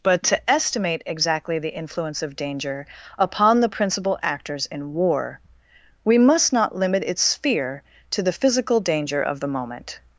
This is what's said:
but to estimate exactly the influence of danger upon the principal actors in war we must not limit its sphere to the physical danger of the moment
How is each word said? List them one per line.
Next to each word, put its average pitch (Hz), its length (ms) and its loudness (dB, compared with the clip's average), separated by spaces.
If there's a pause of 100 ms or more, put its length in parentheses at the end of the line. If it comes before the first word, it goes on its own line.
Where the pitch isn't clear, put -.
but 180 200 2
to - 260 0
estimate 202 560 0
exactly 160 540 -2
the 156 160 -6
influence 160 480 -6
of 143 120 -8
danger 139 520 -6 (320)
upon 208 400 4
the 233 100 4
principal 196 540 -2
actors 143 420 -4
in 143 300 -10
war 139 440 0 (640)
we 226 140 6
must 269 340 6
not 233 240 2
limit 190 280 0
its - 180 -4
sphere 139 640 -2 (260)
to - 140 -4
the 175 100 0
physical 240 480 2
danger 151 420 0
of 143 200 -4
the 143 100 -4
moment 123 480 -8 (180)